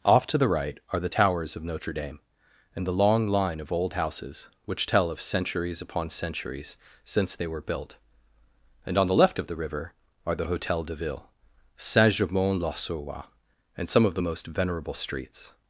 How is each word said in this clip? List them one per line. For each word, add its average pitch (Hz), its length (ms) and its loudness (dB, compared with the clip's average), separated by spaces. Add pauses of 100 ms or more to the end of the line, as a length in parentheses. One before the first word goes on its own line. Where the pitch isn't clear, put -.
Off 104 220 6
to - 120 -2
the 139 100 4
right 73 320 0 (120)
are 92 80 0
the 87 100 -2
towers 90 500 2
of 80 60 -8
Notre 82 300 -4
Dame, 73 280 -6 (520)
and 92 140 -4
the 90 60 0
long 104 340 4
line 95 320 2
of 78 140 -6
old 87 220 0
houses - 540 -6 (180)
which - 200 -2
tell 92 240 4
of 78 100 -6
centuries 87 600 -2
upon 82 300 -4
centuries - 640 -6 (260)
since - 320 0
they 85 120 -4
were 80 140 -6
built; 73 360 -8 (880)
and 90 100 -2
on 95 120 4
the 92 80 2
left 170 240 4
of - 80 -6
the 85 80 -6
river 78 380 -6 (300)
are 85 120 0
the 82 100 -2
Hotel 85 380 -2
de 82 100 -6
Ville, 76 340 -6 (500)
Saint 110 360 6
Germain 95 460 2
L'Auxerrois; 78 640 -4 (520)
and - 140 -4
some 113 160 6
of 98 80 2
the 95 80 -2
most 85 280 -4
venerable 85 460 -2
streets. - 600 -8 (160)